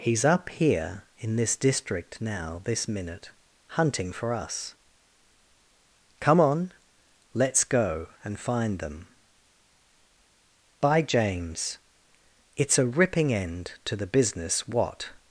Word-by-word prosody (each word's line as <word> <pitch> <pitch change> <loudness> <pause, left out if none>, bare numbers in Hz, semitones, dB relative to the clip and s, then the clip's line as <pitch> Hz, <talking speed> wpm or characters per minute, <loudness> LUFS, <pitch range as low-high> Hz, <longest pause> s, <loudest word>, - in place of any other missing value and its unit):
He's 115 +1 +2
up 175 +4 +4
here 100 - 0 0.2
in 110 -1 -4
this 115 -1 +2
district 135 -10 -1
now 85 -7 -6
this 115 +1 -1
minute 95 -6 -8 0.4
hunting 125 - 0
for 115 +5 -4
us. 115 - -6 1.5
Come 150 +4 +6
on! 165 +4 +3 0.6
let's 130 +2 +5
go 85 -10 0 0.2
and 100 0 -8
find 115 -6 -2
them. 80 +2 -10 1.7
By 150 +3 +5
James! 95 - -1 0.8
it's 145 0 +5
a 135 - +5
ripping 165 +1 +3
end 90 -5 -4
to - - -2
the 100 -1 -6
business 100 -7 +1
what?" - - -2
115 Hz, 115 wpm, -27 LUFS, 90-140 Hz, 1.7 s, Come